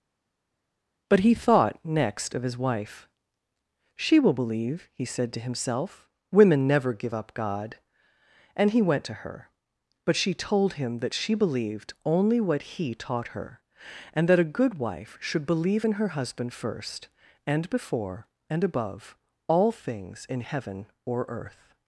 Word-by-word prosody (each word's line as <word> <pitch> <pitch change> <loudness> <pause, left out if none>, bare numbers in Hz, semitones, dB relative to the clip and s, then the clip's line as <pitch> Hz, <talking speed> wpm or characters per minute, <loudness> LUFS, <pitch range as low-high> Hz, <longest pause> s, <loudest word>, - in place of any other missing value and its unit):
But 200 -2 +7
he 230 +4 +7
thought 225 -1 +5
next 155 -10 -1
of 125 - -4
his 125 -1 -4
wife. 120 -4 -4 0.9
"She 320 - +5
will 220 -7 +5
believe," 125 - -4
he 130 - -7
said 120 0 -3
to 115 - -5
himself; 125 - -5 0.2
"women 180 -10 +8
never 135 -3 +3
give 115 +3 -6
up 110 -1 -7
God." 105 -1 -5 0.8
And 205 +2 +4
he 240 0 +5
went 160 -8 +2
to - - -7
her; - - -13 0.6
but 170 - +3
she 190 - +2
told 195 +1 +1
him 120 -5 -5
that - - -4
she 220 +1 0
believed 125 - -2
only 200 +9 +3
what 160 -9 0
he 145 -11 -6
taught 120 0 -6
her, - - -12 0.5
and 160 +3 +1
that 180 -1 +8
a 160 -4 +1
good 250 -7 +2
wife 110 -3 -7
should 160 -4 -3
believe 185 +7 +1
in 220 -1 +2
her 210 0 -1
husband 125 -4 -6
first - - -8 0.4
and 155 +4 0
before 110 - -5 0.2
and 160 +5 -1
above 115 - -4 0.3
all 185 +8 +5
things 110 - -11
in 125 -1 -6
Heaven 105 -5 -8 0.2
or 125 0 -3
earth. 115 -2 -12
140 Hz, 155 wpm, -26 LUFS, 120-190 Hz, 0.9 s, women